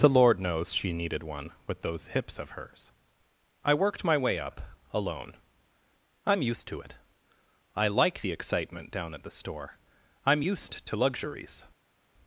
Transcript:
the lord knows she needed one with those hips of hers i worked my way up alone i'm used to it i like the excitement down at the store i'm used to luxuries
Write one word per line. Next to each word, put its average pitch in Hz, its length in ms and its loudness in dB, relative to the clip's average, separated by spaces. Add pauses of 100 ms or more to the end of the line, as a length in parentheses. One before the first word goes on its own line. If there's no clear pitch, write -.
the 151 80 10
lord 123 300 8
knows 85 340 0
she 92 200 -2
needed 82 280 -2
one 73 300 -8 (160)
with - 160 -6
those 85 340 -4
hips - 220 -4
of - 180 -10
hers - 340 -14 (720)
i 147 120 4
worked 190 280 0
my 160 140 4
way 117 220 2
up 69 200 -6 (320)
alone 85 440 -4 (920)
i'm 196 160 2
used 117 280 -2
to 73 120 -6
it - 160 -16 (800)
i 107 120 2
like 127 360 2
the 95 100 -2
excitement 85 600 -4
down 85 220 -6
at 73 120 -12
the - 60 -8
store 76 460 -8 (480)
i'm 147 160 4
used - 480 -2
to - 100 -4
luxuries 117 680 -2 (600)